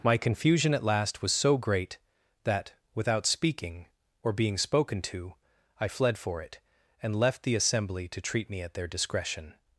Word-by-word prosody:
My 115 -1 +6
confusion 155 +7 +3
at 140 - +1
last 105 -1 +1
was 100 - +2
so 140 +6 +5
great, 100 -7 -2 0.4
that, - - -1 0.2
without 110 -1 +1
speaking, 85 - 0 0.4
or 115 - +1
being 105 -2 0
spoken 125 - +2
to, 90 -1 -7 0.5
I - - 0
fled 125 -5 +1
for 85 -4 -6
it, - - -15 0.4
and 110 -2 -3
left 125 +4 +2
the 125 -3 +1
assembly 95 -4 +1
to 95 - -9
treat 110 +2 -2
me 95 -3 -7
at 85 0 -11
their 90 - -5
discretion. 80 -3 -3
105 Hz, 170 wpm, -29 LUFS, 90-120 Hz, 0.5 s, My